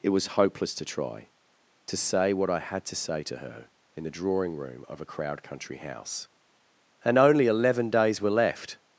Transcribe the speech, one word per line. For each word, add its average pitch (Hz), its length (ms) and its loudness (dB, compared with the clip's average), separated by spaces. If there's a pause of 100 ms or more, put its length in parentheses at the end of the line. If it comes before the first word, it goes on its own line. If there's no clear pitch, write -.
It - 80 2
was 95 180 2
hopeless - 480 2
to 78 100 -10
try 57 460 -8 (540)
to - 100 -6
say 95 380 0
what 95 160 0
I 87 100 0
had 95 260 -6
to - 100 -10
say 78 280 -6
to 64 140 -10
her 58 320 -14 (260)
in 80 80 -10
the 80 80 -6
drawing 90 440 -2
room 65 320 -10
of 71 120 -12
a 78 60 -10
crowd 73 400 -8
country 69 340 -12
house. - 500 -12 (760)
And 120 140 4
only 143 280 8
eleven 117 440 4
days 110 300 4
were 101 100 2
left! 104 480 0 (220)